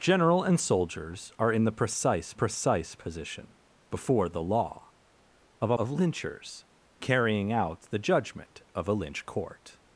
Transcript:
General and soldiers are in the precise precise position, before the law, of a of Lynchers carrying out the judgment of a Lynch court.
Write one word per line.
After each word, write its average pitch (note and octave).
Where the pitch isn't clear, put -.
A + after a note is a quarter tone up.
General F3
and F3+
soldiers E2+
are A2+
in A2
the A2
precise A2
precise -
position, -
before A2
the E2
law, F#2+
of A2+
a A#2+
of A#2
Lynchers -
carrying A2
out F#2
the G#2+
judgment -
of F2
a G2+
Lynch D#2+
court. -